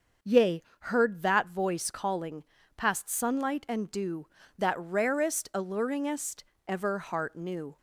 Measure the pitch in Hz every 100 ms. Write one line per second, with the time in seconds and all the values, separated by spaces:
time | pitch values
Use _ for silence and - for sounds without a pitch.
0 | _ _ 202 240 208 165 _ _ - 240
1 | 233 180 180 202 180 175 190 170 - -
2 | 196 185 165 156 - _ _ - 226 185
3 | - - 240 269 269 285 - 220 196 202
4 | 190 165 147 _ - - 190 170 170 196
5 | 233 285 320 - - 196 185 196 240 285
6 | 285 294 - - _ _ - 190 202 196
7 | - 165 156 165 175 180 147 147